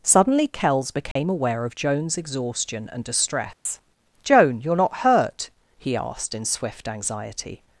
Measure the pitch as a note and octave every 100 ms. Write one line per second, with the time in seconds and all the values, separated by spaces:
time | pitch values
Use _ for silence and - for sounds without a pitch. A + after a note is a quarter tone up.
0 | - F#3 G3 C#4+ D4 - E3 C3+ C3+ C#3
1 | - C3+ E3 F#3 B2 A#2 A#2+ - D3+ C#3+
2 | D#3+ F3 D#3 C3+ B2 A#2+ - A2 A2 A#2+
3 | A#2 A#2 - C#3 G2+ - - - _ _
4 | _ _ - C4+ D#3 A#2 C#3+ E3+ F#3 -
5 | B3+ A#3+ A#2+ - - _ _ _ C#3 A#2
6 | - - - A2 A2 - A#2 - A2+ G#2+
7 | A2 G#2+ G#2+ - - F#2+ _ _